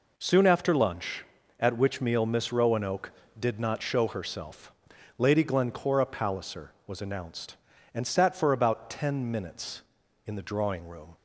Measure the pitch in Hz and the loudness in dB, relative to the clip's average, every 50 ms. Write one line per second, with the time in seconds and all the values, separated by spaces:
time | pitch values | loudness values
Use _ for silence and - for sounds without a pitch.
0 | _ _ _ _ - - 180 185 196 190 175 170 - - 165 139 117 95 85 87 | _ _ _ _ -2 4 6 6 8 8 6 4 4 0 4 4 4 2 2 -6
1 | - - - - - - _ _ _ _ _ - 120 120 120 117 131 131 - - | -8 -10 -10 -12 -14 -18 _ _ _ _ _ 2 2 2 4 4 2 2 2 0
2 | 131 120 117 117 113 113 113 120 - - 120 120 120 117 113 107 104 98 95 98 | -2 0 2 2 2 2 0 -2 -2 -2 0 2 4 4 2 2 0 -4 -4 -6
3 | - - - - _ _ _ 113 117 123 113 104 117 113 113 113 - - - 123 | -8 -14 -18 -20 _ _ _ -2 -2 -2 -2 -2 -2 -4 -2 -4 -4 -2 0 0
4 | 117 107 - 101 87 - - 101 80 76 - - - - _ _ _ _ - - | 0 0 -2 -6 -8 -6 -8 -8 -10 -10 -14 -18 -20 -20 _ _ _ _ -20 -20
5 | - - _ - 120 135 151 156 156 113 127 135 127 120 113 - - 139 135 135 | -20 -20 _ 2 4 4 6 4 4 2 2 2 0 0 -4 -4 -2 0 2 2
6 | 131 - - - 113 101 95 95 - - - 87 76 - _ _ _ - 98 - | 0 0 -2 -4 -2 -2 -2 -4 -6 -10 -12 -12 -14 -16 _ _ _ -12 -10 -8
7 | 104 98 98 95 87 82 - - - - - _ _ _ _ _ _ _ - 113 | -6 -6 -6 -8 -8 -10 -12 -14 -16 -16 -18 _ _ _ _ _ _ _ -6 -6
8 | 123 - - - 180 185 - - 165 147 135 120 123 113 110 - - - - - | -6 0 2 4 2 2 2 2 2 2 4 4 4 2 2 0 -6 -16 -8 -4
9 | 147 143 143 139 127 117 113 110 92 82 - - - - - - _ _ _ _ | -4 -2 -2 -2 -4 -2 -4 -4 -6 -8 -10 -12 -12 -12 -12 -14 _ _ _ _
10 | _ _ _ _ _ - 107 101 85 - 104 104 104 101 95 85 85 85 85 82 | _ _ _ _ _ -8 -8 -8 -6 -4 -2 -2 0 0 -2 -4 -8 -12 -14 -14
11 | 76 82 85 _ | -16 -18 -20 _